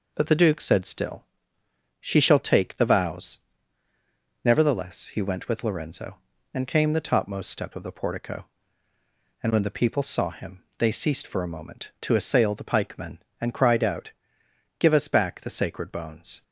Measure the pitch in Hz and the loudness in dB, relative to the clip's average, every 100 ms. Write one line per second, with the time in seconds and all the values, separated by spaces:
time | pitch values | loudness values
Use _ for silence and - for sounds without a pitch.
0 | _ - 151 156 170 151 - 98 95 - | _ -6 0 4 4 4 2 2 2 -4
1 | 80 - _ _ _ _ _ _ _ _ | -4 -6 _ _ _ _ _ _ _ _
2 | - 156 - 143 - 113 95 - 117 104 | 0 2 6 4 6 2 2 0 2 4
3 | 90 90 - - _ _ _ _ _ _ | 2 -6 -10 -10 _ _ _ _ _ _
4 | _ _ _ _ 123 120 156 104 90 - | _ _ _ _ 2 4 4 0 -4 -8
5 | - - 98 95 - 113 113 92 80 - | -6 -4 -2 -4 -4 -4 -4 -4 -8 -10
6 | - - _ _ _ 127 127 156 151 156 | -12 -12 _ _ _ -8 -2 0 0 -2
7 | - 113 - 98 - - 85 92 92 - | 0 -2 0 -6 -6 -6 -8 -8 -10 -6
8 | 87 92 - 85 - _ _ _ _ _ | -6 -6 -8 -12 -12 _ _ _ _ _
9 | _ _ _ _ 113 110 101 - 117 - | _ _ _ _ 0 0 -2 0 0 0
10 | - - 87 - 85 92 _ _ 113 - | 0 0 -2 -6 -14 -16 _ _ 0 2
11 | - 139 - 98 87 80 80 - - _ | 0 -2 -4 -4 -4 -6 -12 -14 -16 _
12 | - 113 - 131 107 104 - 113 101 - | 0 0 4 2 2 -2 -2 -2 -2 -8
13 | 85 82 _ _ 117 - 127 117 110 87 | -12 -12 _ _ -6 2 2 4 0 -2
14 | - _ _ _ _ _ _ _ 160 151 | -10 _ _ _ _ _ _ _ 4 4
15 | - 117 90 - - - 90 - 85 90 | 4 2 2 -6 -8 -2 -2 -2 -8 -8
16 | 80 78 - - _ | -10 -10 -10 -10 _